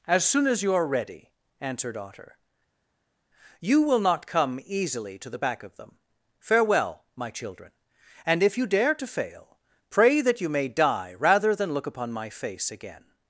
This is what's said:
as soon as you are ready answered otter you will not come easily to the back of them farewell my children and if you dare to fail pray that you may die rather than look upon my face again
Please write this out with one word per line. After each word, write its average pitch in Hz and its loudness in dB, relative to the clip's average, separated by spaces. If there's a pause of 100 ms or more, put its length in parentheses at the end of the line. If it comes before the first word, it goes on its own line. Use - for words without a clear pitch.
as 180 4
soon 277 2
as 220 0
you 196 2
are 170 2
ready 110 -4 (280)
answered 123 -8
otter 98 -14 (1200)
you 269 4
will 277 2
not 180 2
come 135 0
easily 127 -6
to 123 -14
the 120 -10
back 120 -4
of 98 -18
them - -18 (420)
farewell 202 2 (100)
my 120 -8
children 92 -12 (540)
and 165 2
if 202 2
you 247 -2
dare 214 2
to 277 -10
fail - -10 (320)
pray 262 6
that 240 2
you 175 -2
may 143 -2
die 113 0
rather 196 4
than 190 -2
look 143 -4
upon 120 -6
my 110 -8
face 101 -8
again 104 -16 (240)